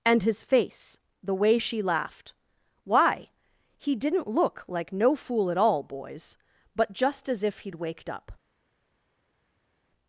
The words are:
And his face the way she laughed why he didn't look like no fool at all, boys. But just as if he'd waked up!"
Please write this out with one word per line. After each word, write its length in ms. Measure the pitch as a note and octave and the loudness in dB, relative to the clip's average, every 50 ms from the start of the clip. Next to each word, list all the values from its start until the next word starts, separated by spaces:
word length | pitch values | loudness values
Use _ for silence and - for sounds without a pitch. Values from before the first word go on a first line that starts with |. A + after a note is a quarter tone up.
| _ | _
And 180 | A#3 A#3 A#3 F3 | 4 4 4 4
his 200 | A3+ G#3 - - | 2 0 -2 0
face 560 | - C4 B3+ F#3+ - - - - - - _ _ _ _ _ - | 4 4 4 4 2 -6 -10 -10 -10 -12 _ _ _ _ _ -6
the 120 | F#3+ F#3+ | -6 -2
way 220 | F#3 G3+ G#3+ A3+ | 2 4 4 4
she 240 | A#3 - - A#3 A3 | 4 2 -2 -4 -2
laughed 520 | G3 F#3 E3+ D#3 C#3+ D3+ - - - - _ _ _ _ _ _ _ _ _ _ _ | 0 0 0 0 -2 -6 -12 -18 -20 -20 _ _ _ _ _ _ _ _ _ _ _
why 460 | F#3+ G3+ C4 E4+ D#4 - - - _ _ _ _ _ _ _ _ _ _ | 2 4 4 4 4 2 -2 -8 _ _ _ _ _ _ _ _ _ _
he 180 | _ - C#4+ C#4 | _ -2 -2 -2
didn't 320 | G#3 C4 D4+ D#4 F#4+ - | 0 0 0 0 0 -2
look 360 | - G#3+ D4+ F4 - _ - - | 0 0 2 2 0 _ -8 -12
like 240 | - F3+ E3+ E3+ - | -6 -6 -6 -6 -4
no 240 | F#3+ F#3+ G#3+ B3+ D4+ | -2 2 2 2 2
fool 340 | B3+ - - B3 A3+ G3 F3+ | 0 -4 -2 0 0 0 0
at 80 | E3+ | 2
all, 260 | F3+ G#3 A3+ F3 C#3+ C3+ | 2 2 2 2 0 -4
boys. 540 | - C#3 C3+ C3+ C3+ C3+ D#3 - - - _ _ _ _ _ _ _ _ | -8 -12 -12 -10 -12 -12 -12 -12 -12 -14 _ _ _ _ _ _ _ _
But 180 | - A#3 - G3 | -2 -2 -2 0
just 340 | - B3 - C#4+ - - | -2 -2 -2 -2 -4 -4
as 160 | C4+ B3+ F#3+ G#3 | -4 -4 -2 -2
if 160 | G#3 - - | -4 -4 -4
he'd 160 | - G3+ E3+ | -12 -12 -8
waked 340 | D#3 E3+ D#3+ E3 - - F3 | -6 -8 -8 -8 -8 -10 -10
up!" 220 | A#2+ - _ - - _ _ _ _ _ _ _ _ _ _ _ _ _ _ _ _ _ _ _ _ _ _ _ _ _ _ _ _ _ _ _ _ _ _ | -10 -10 _ -16 -18 _ _ _ _ _ _ _ _ _ _ _ _ _ _ _ _ _ _ _ _ _ _ _ _ _ _ _ _ _ _ _ _ _ _